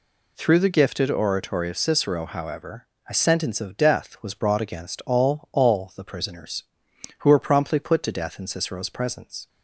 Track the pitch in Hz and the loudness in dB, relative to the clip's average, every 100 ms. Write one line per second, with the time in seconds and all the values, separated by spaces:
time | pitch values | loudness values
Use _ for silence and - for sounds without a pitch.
0 | _ _ _ - - 170 190 175 135 - | _ _ _ -6 2 4 4 4 2 2
1 | 135 98 104 95 - 92 87 85 - 156 | 0 0 0 0 -2 -4 -4 -2 -2 0
2 | - 87 82 90 80 82 85 113 _ _ | -2 -4 -4 -8 -8 -8 -10 -14 _ _
3 | - 104 - 165 147 - 101 98 151 104 | -8 -2 2 2 0 -6 -8 2 2 2
4 | - - 104 90 104 104 110 85 87 - | -4 -12 -12 -2 0 0 -2 -8 -10 -12
5 | - 123 131 151 _ - 123 101 95 - | -2 2 2 0 _ 2 4 4 -2 -14
6 | 101 90 85 85 80 - _ _ _ _ | -10 -8 -8 -10 -12 -12 _ _ _ _
7 | - - 143 147 - 147 151 147 - 165 | -18 2 6 6 6 2 4 -2 0 0
8 | - 92 82 - 92 92 - 90 92 - | 0 -4 -6 -6 -10 -6 -6 -6 -8 -4
9 | 127 - 92 - - _ | -6 -6 -12 -16 -16 _